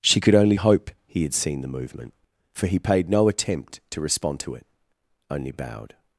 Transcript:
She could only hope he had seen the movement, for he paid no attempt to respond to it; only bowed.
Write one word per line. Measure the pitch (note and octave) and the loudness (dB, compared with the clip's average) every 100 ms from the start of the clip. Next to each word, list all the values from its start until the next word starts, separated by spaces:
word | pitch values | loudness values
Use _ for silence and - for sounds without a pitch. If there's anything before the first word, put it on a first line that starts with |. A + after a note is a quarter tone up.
She | - G#2 | 2 4
could | A2 | 6
only | G#2 G#2 | 6 6
hope | G2+ G#2+ G#2 - - _ | 4 4 4 0 -20 _
he | - | -4
had | D2 | -2
seen | - - C#2+ | -2 -4 -6
the | C2 | -8
movement, | C2 B1+ - A#1 _ _ _ _ | -8 -10 -12 -16 _ _ _ _
for | - F#2 | -6 -2
he | F#2 | 0
paid | - F#2+ E2+ | 2 0 2
no | G#2 G#2+ | 4 4
attempt | G2+ - E2 - - _ | 2 -4 -6 -8 -20 _
to | - | -8
respond | D2+ - D#2 C#2+ | -4 -4 -4 -6
to | - | -10
it; | A#1+ _ _ _ _ _ _ _ | -12 _ _ _ _ _ _ _
only | D2 C2+ | -8 -8
bowed. | B1+ B1 A1 G#1 - _ | -10 -12 -12 -18 -20 _